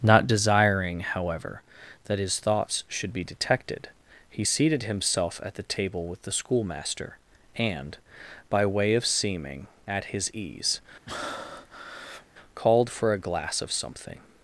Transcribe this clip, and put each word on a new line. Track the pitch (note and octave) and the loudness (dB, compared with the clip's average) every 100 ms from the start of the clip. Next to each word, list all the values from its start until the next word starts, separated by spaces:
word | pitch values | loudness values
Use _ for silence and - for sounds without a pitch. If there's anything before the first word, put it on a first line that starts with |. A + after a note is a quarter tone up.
Not | A2 A2 B2 | 10 8 8
desiring, | A2 G#2+ G#2 G#2 G2 F#2 F2 | 2 6 6 6 4 0 -4
however, | F2 F#2 F2 D#2+ - G1+ _ - - - - | -4 -2 -2 -4 -8 -14 _ -20 -20 -20 -4
that | G2+ | -2
his | F#2+ - | 0 0
thoughts | G#2+ G#2+ - - - | 2 2 0 -4 -6
should | - G2 | -6 -4
be | F#2+ | -4
detected, | F2 - - C3 - - - - _ - - | -6 -6 2 2 0 -10 -10 -20 _ -20 -12
he | - | -2
seated | G#2 - D3+ D3 | -2 2 2 2
himself | A2 G2+ - - E2+ - | 0 -2 0 0 0 -4
at | G#2 - | -10 -10
the | |
table | G2 - G2 F2+ E2+ | -6 -4 -2 -2 -6
with | F2+ | -8
the | - | -6
Schoolmaster, | - - B2+ G2+ D2 C#2 - - - _ - - - | -6 0 0 0 -6 -8 -8 -10 -14 _ -20 -14 -2
and, | A#2 D#2 C#2+ - _ - - - - | -2 -2 -10 -14 _ -20 -18 -20 0
by | G2+ G2+ | 2 4
way | G2+ G#2 | 2 2
of | A2+ - | 2 2
seeming | - G#2 F2+ C#2 C#2 G2 _ - | 0 -2 -4 -8 -12 -14 _ -6
at | G2 - | -6 -4
his | G2+ F#2 | -4 -4
ease, | A2 F2 - - - - - - - - - - - - - - - - - - - - | -6 -10 -4 -4 -4 -8 -20 -12 -8 -8 -8 -12 -16 -18 -18 -16 -14 -16 -16 -20 -20 -20
called | - A#2 A#2 A#2+ | 0 4 6 4
for | - A2+ | 2 2
a | G#2 | 2
glass | G2 E2+ D2+ - | 0 -4 -2 -6
of | - | -4
something. | - B1+ - - - - - | -6 -6 -10 -14 -16 -18 -20